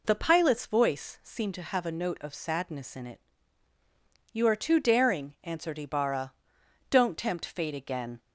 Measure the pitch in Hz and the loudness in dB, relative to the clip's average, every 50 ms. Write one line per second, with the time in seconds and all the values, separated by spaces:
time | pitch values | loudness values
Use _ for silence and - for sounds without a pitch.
0 | _ - 208 - - - 330 359 349 311 226 - - - - 226 240 185 143 139 | _ 0 0 0 4 4 6 6 6 4 2 2 -2 0 2 4 4 4 2 -2
1 | - - - _ _ - - - 214 202 180 190 165 - - 185 165 170 160 165 | -10 -16 -18 _ _ -14 -6 -4 -4 -4 -4 -6 -8 -4 -4 -2 -2 -2 -4 -2
2 | 175 180 165 - - 151 - - - - 160 170 180 _ 156 143 131 - - 131 | -2 -4 -4 -4 -8 -12 -10 -10 -6 -4 -4 -4 -4 _ -8 -10 -10 -10 -12 -10
3 | 123 123 120 _ _ _ _ _ _ _ _ _ _ _ _ _ _ _ _ _ | -10 -10 -12 _ _ _ _ _ _ _ _ _ _ _ _ _ _ _ _ _
4 | _ _ _ _ _ _ _ 220 233 226 214 214 - - 330 320 - 240 226 240 | _ _ _ _ _ _ _ 2 2 2 2 2 2 2 2 4 4 4 4 4
5 | 262 254 196 147 139 143 - _ _ 170 170 160 - 170 147 151 147 135 151 143 | 4 2 2 0 -4 -10 -14 _ _ -8 -8 -6 -6 -8 -6 -6 -8 -4 -2 -2
6 | 143 139 139 135 131 131 _ _ _ _ _ _ _ _ _ _ _ _ - 254 | 0 0 -2 -4 -4 -6 _ _ _ _ _ _ _ _ _ _ _ _ 4 4
7 | 247 240 - - - 233 175 165 - - - - 165 156 143 139 - - 131 127 | 4 4 -2 -4 -4 -4 -4 -4 -6 -10 -6 -4 -4 -4 -4 -8 -6 -6 -6 -4
8 | 120 120 120 120 _ _ | -4 -6 -10 -12 _ _